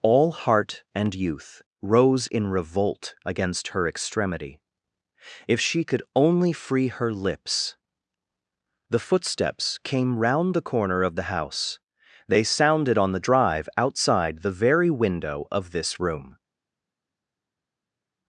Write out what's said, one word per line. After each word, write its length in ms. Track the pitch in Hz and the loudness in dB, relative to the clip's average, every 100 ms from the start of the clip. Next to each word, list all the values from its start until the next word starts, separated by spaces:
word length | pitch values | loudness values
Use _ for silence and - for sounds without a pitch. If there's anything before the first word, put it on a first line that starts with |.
All 280 | 110 127 165 | 4 4 4
heart 500 | 156 - 107 101 - _ | 0 2 2 0 -10 _
and 180 | 98 107 | -4 -2
youth 480 | 95 90 73 - - _ _ | -2 -4 -4 -12 -20 _ _
rose 460 | 98 113 131 131 | 2 4 6 2
in 220 | 120 117 101 | -2 -2 0
revolt 640 | 92 80 90 101 - - - | -2 -2 -2 -2 -2 -14 -10
against 460 | 90 92 92 90 - | -6 -2 -2 -4 -6
her 180 | 98 85 | -2 -2
extremity. 720 | - - 110 98 82 71 69 _ _ _ _ _ _ - - - | -4 -6 -2 -2 -4 -10 -14 _ _ _ _ _ _ -20 -16 -2
If 140 | 120 | 0
she 220 | - 170 | 0 -2
could 180 | 156 123 - | -2 -4 -2
only 380 | 127 156 175 180 | 2 4 4 0
free 340 | 156 - 131 131 | -2 -2 -2 -2
her 260 | - 120 | -2 -4
lips! 640 | 104 95 73 - - - - _ _ _ _ _ _ _ _ _ _ _ | -2 -2 -4 -6 -6 -6 -10 _ _ _ _ _ _ _ _ _ _ _
The 80 | 117 | -4
footsteps 800 | - 185 - - 82 - - - | 0 -2 0 -2 -2 -2 -8 -6
came 340 | - 131 127 117 | -4 -2 0 0
round 380 | 113 143 185 | 2 2 0
the 120 | 170 - | -2 -2
corner 360 | 120 98 92 | -2 0 2
of 120 | 92 | 0
the 140 | 85 90 | -2 -4
house, 480 | 90 73 - - - _ _ _ - - | -4 -4 -6 -8 -10 _ _ _ -20 2
they 160 | 107 | 2
sounded 540 | 110 - 151 156 139 107 | 2 2 4 4 2 4
on 140 | 95 | 2
the 80 | 92 | 0
drive 500 | 104 131 107 80 78 - | 2 4 4 0 -4 -2
outside 640 | 127 - - 104 82 78 | -2 0 0 2 0 -2
the 100 | 98 | -6
very 380 | 92 117 160 175 | 0 2 4 2
window 580 | 135 107 87 78 73 - | 2 0 0 -4 -6 -4
of 200 | 101 90 | -4 -4
this 280 | 85 78 - | -6 -6 -2
room. 380 | 87 78 67 - _ _ _ _ _ _ _ _ _ _ _ _ _ _ _ _ _ _ | -2 -2 -10 -20 _ _ _ _ _ _ _ _ _ _ _ _ _ _ _ _ _ _